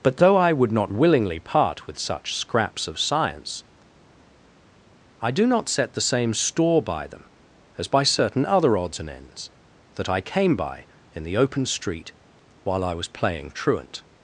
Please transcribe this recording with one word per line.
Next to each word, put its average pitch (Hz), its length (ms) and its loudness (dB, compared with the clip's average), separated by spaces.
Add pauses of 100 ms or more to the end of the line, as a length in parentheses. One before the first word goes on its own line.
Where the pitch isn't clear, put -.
But 131 140 2
though 190 180 6
I 175 160 4
would 127 200 2
not 104 200 0
willingly 107 480 2
part 110 460 0
with - 140 -12
such - 360 -6
scraps - 520 -2
of 80 120 -10
science, 107 640 -4 (1600)
I 113 100 0
do 190 160 2
not 247 220 0
set - 260 -2
the - 60 -4
same 120 340 0
store 165 480 2
by 78 240 -6
them - 180 -18 (540)
as 90 100 -6
by 139 140 4
certain 123 420 2
other 165 320 4
odds 87 240 -4
and 80 80 -8
ends 65 420 -16 (440)
that 95 140 -4
I 95 120 0
came 185 360 0
by 69 300 -8 (280)
in 78 100 -8
the 85 120 -4
open 135 300 2
street - 460 -6 (520)
while 95 200 0
I 90 100 -2
was 85 140 -8
playing 78 440 -4
truant. - 500 -4 (220)